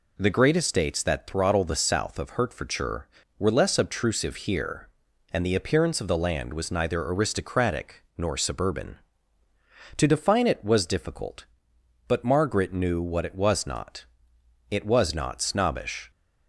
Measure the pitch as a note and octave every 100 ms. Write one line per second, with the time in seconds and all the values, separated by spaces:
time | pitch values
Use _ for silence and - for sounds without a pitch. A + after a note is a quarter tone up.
0 | _ - G2 G2+ C3+ E3+ D3+ F#2+ D2+ -
1 | - D2 - F#2+ F#2+ G2+ E2+ D#2+ - E2
2 | G1+ - D#2 - B2 - C#2 - B1 A1+
3 | - _ _ _ G#2 A#2 F#3+ - F#2+ -
4 | A#2 - D2+ - - F2+ - - - _
5 | _ _ _ F2+ F2+ F#2 - D#3 E3 D#3
6 | F#2+ E2+ F2 D2+ A#1+ D2+ - F2 E2 E2+
7 | D2+ F2+ G#2+ - - - A#2 D2 - -
8 | _ - E2 C2+ - C#2 F#2+ C#2+ G1+ G1+
9 | _ _ _ _ _ _ _ - - -
10 | D3+ D3+ - A3+ A#3+ - G2+ A2+ F2+ F#2
11 | - - G1+ - - _ _ _ _ _
12 | _ B2 A#2+ C#3+ D3+ G2+ F#2 F#2 F2+ E2+
13 | F2 E2+ D#2+ F#2 G2+ F#2+ - A#1 - -
14 | - _ _ _ _ _ _ G#2 G#2 A#2+
15 | F2+ D#2 B1+ - - G2+ F2+ B1+ - -
16 | - _ _ _